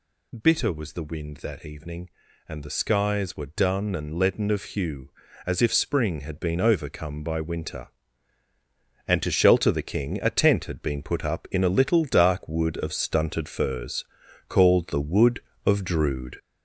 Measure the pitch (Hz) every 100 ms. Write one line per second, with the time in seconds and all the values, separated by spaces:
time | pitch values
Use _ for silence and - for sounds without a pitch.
0 | _ _ _ 113 160 165 104 78 73 -
1 | 76 80 73 73 76 73 78 76 85 85
2 | 87 _ _ _ - 78 71 - - 104
3 | 104 104 95 - 71 - 95 95 104 87
4 | 76 80 95 95 104 104 - 104 87 69
5 | 67 _ _ - - 90 110 - - 143
6 | 110 78 69 76 85 85 110 95 73 -
7 | 76 73 78 80 80 85 82 67 58 _
8 | _ _ _ _ _ _ _ _ _ _
9 | - 87 90 - 101 120 - 80 - 82
10 | 69 92 113 - 160 101 - 67 76 71
11 | - 85 78 82 - 92 92 101 135 170
12 | 156 95 87 90 - 80 82 - 78 -
13 | - 80 82 - 76 - 71 64 60 -
14 | - _ - - _ 101 92 90 82 73
15 | 73 95 120 120 _ _ - 101 92 82
16 | 76 65 64 - _ _